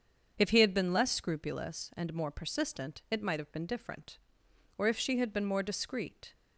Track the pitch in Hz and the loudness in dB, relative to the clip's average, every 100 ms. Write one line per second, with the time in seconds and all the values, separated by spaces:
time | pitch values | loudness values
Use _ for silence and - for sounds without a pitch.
0 | _ _ _ - 208 226 220 190 185 185 | _ _ _ 0 6 8 8 6 2 2
1 | 170 - - 156 151 139 165 160 - - | 2 0 -2 -4 -2 -4 -4 -8 -10 -6
2 | 170 160 151 - - - 302 - 135 - | -4 -2 -4 -4 -6 -2 -2 -2 -8 -10
3 | _ 220 202 156 147 156 170 - - - | _ -4 -2 -4 -4 -6 -4 -6 -8 -14
4 | - - _ _ _ _ _ - 208 233 | -16 -20 _ _ _ _ _ 0 0 2
5 | - 247 240 202 202 196 196 - - 254 | 0 2 2 0 0 0 -2 -4 -4 -4
6 | 165 - - _ _ | -6 -8 -20 _ _